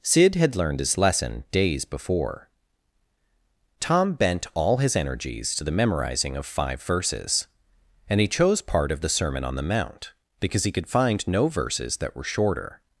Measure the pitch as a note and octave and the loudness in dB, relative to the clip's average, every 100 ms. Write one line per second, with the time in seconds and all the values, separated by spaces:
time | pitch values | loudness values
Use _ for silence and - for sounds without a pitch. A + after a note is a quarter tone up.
0 | - D#3+ F#3 F#3+ E3 G#2+ E2 C#2 C2+ - | 4 6 6 6 2 4 0 0 0 4
1 | F#2+ - B1 A1+ - F#2+ F#2+ C#2 - C#2+ | 4 4 -4 -8 0 2 2 0 -4 -8
2 | - F2 A#1+ - - _ _ _ _ _ | -2 0 -2 -6 -16 _ _ _ _ _
3 | _ _ _ _ _ _ _ _ - E3+ | _ _ _ _ _ _ _ _ 2 2
4 | G3 D#3+ F#2+ F2+ - E2 D#2+ B2+ C3+ G2+ | 2 2 2 2 -4 -2 0 2 2 0
5 | C#2+ B1+ C2 A1+ A1 - D2+ E2+ A#2 D#2+ | -2 -4 -8 -6 -6 -4 -2 0 2 0
6 | B1+ B1+ C#2 C2+ C#2 - C2+ C2 - F2+ | -2 -2 -4 -4 -6 -4 -4 -4 -2 -2
7 | - A1 - - - _ _ _ _ _ | -2 -6 -4 -4 -4 _ _ _ _ _
8 | - G#2 G#2 - F3+ G#3 - E2+ D2 D2 | -2 0 0 4 2 2 0 0 0 -2
9 | D#2 - E2 C2+ B1+ C2+ D2+ A2 D#2 - | -2 -2 -2 -2 -4 -4 -2 -2 -4 -10
10 | - _ _ _ F#2+ G#2 G#2 - E2 B2 | -18 _ _ _ -4 -2 -2 -4 -2 0
11 | B2+ G#2+ - F#2 D#3 D3 A#1+ - B1 - | 2 0 0 0 0 -2 -4 -6 -6 -6
12 | C#2 - - - G#2 C#2 - - _ _ | -6 -6 -6 0 0 0 -8 -16 _ _